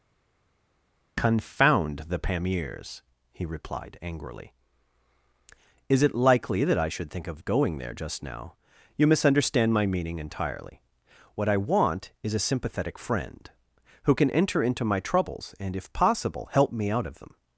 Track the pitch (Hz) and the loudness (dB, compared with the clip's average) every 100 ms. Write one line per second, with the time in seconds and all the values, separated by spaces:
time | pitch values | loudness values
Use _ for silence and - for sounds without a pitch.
0 | _ _ _ _ _ _ _ _ _ _ | _ _ _ _ _ _ _ _ _ _
1 | _ - 117 113 - - 143 123 78 73 | _ 0 2 2 -2 2 4 4 0 -6
2 | 76 87 - 90 90 92 71 50 - - | -4 -4 -2 -2 -2 -2 -4 -10 -14 -16
3 | _ _ _ - 85 80 - 69 - - | _ _ _ -8 -6 -6 -8 -8 -10 -12
4 | 85 80 65 55 - _ _ _ _ _ | -10 -8 -10 -12 -16 _ _ _ _ _
5 | _ _ _ _ - _ _ _ _ 135 | _ _ _ _ -20 _ _ _ _ 2
6 | 143 117 131 127 - 98 156 107 80 - | 4 4 4 4 2 0 2 2 0 -4
7 | 82 90 90 80 - 117 123 73 60 58 | -8 -8 -8 -8 -2 0 0 -2 -8 -8
8 | 78 - 69 57 60 _ _ _ _ - | -8 -8 -10 -10 -14 _ _ _ _ 2
9 | 147 156 147 139 - 127 113 110 101 92 | 4 6 6 4 2 2 4 4 2 0
10 | 85 82 76 - 78 50 50 - _ _ | -2 -6 -8 -4 -4 -4 -12 -18 _ _
11 | _ - _ - 104 101 104 196 110 85 | _ -20 _ -2 2 2 2 2 2 0
12 | - _ 110 104 - 131 113 - 85 - | -8 _ -4 -2 0 -2 -2 -4 -6 -8
13 | - 110 65 - - _ _ _ _ _ | -2 -2 -2 -12 -20 _ _ _ _ _
14 | - 139 139 147 190 175 123 123 113 98 | 0 4 4 4 0 0 0 0 0 0
15 | - 180 175 - - - 95 92 - - | 0 0 0 -8 -14 -8 -6 -6 -8 2
16 | 185 - 98 76 - 139 143 117 104 113 | 2 2 -4 -6 0 2 2 2 0 -2
17 | 82 - - _ _ | -4 -12 -20 _ _